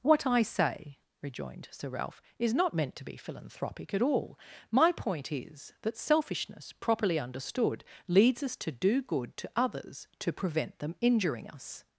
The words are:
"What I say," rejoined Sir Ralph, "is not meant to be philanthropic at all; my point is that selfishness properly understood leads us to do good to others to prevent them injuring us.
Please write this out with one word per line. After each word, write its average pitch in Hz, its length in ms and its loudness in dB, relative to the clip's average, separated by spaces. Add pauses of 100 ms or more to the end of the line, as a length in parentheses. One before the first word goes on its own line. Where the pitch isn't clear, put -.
"What 302 220 6
I 240 160 4
say," 143 560 -2 (240)
rejoined 135 480 -8
Sir - 200 -8
Ralph, - 340 -6 (160)
"is 233 160 2
not 330 200 2
meant 156 220 -2
to - 80 -12
be 131 140 -10
philanthropic - 760 -8
at 196 80 0
all; 262 380 0 (320)
my 320 220 4
point 170 360 -4
is - 520 -8
that 220 160 -4
selfishness - 760 0
properly 185 480 0
understood 131 640 -2 (240)
leads 226 340 6
us 269 140 -4
to - 160 -6
do 202 300 2
good 135 340 -4
to - 220 -10
others - 500 -4 (120)
to - 120 0
prevent 156 480 -2
them 156 220 -4
injuring 202 480 2
us. - 340 -16 (160)